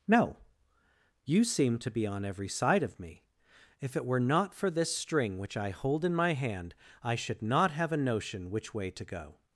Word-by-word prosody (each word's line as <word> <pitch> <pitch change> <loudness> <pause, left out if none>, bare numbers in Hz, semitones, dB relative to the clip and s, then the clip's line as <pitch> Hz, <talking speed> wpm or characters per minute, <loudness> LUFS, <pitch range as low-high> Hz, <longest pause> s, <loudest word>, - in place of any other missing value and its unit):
"No; 230 +1 +5 0.9
you 180 - +5
seem 145 - +3
to 120 - -5
be 110 -1 -1
on 100 0 -5
every 100 0 -6
side - - +3
of - - -6
me." 85 -1 -15 0.6
"If 135 -2 -7
it - - -1
were 125 0 +1
not 165 +11 +3
for 195 -1 -1
this 165 0 +1
string 120 - 0
which 100 +3 -7
I 100 -2 -2
hold 135 - -2
in 175 -1 +2
my 170 0 +4
hand 105 - -5 0.3
I 120 -1 0
should 115 0 -5
not 145 - +4
have 165 +2 -1
a 160 - +1
notion 110 -8 -2
which 110 +1 -5
way 95 -5 -4
to - - -11
go." - - -11
125 Hz, 205 wpm, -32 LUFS, 100-165 Hz, 0.9 s, No